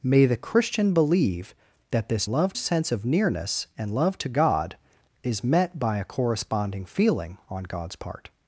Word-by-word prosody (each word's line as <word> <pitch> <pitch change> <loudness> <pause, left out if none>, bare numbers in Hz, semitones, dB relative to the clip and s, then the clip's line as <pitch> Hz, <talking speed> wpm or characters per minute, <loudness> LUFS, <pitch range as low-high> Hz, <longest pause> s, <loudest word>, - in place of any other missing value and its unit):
May 135 +1 +7
the 125 -2 +1
Christian 220 - +2
believe 155 - +2 0.4
that 115 -3 -1
this 105 -3 0
love 160 - +1
sense 170 - 0
of 115 -2 -2
nearness 165 - 0
and 110 -2 -5
love 165 - +1
to 140 - -4
God 150 +6 +1 0.5
is 120 -3 -3
met 175 +5 +2
by 110 -5 -1
a 100 - -5
corresponding 105 -6 -2
feeling 145 - 0
on 95 0 -7
God's 90 0 -8
part? - - -12
125 Hz, 165 wpm, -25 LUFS, 105-175 Hz, 0.5 s, May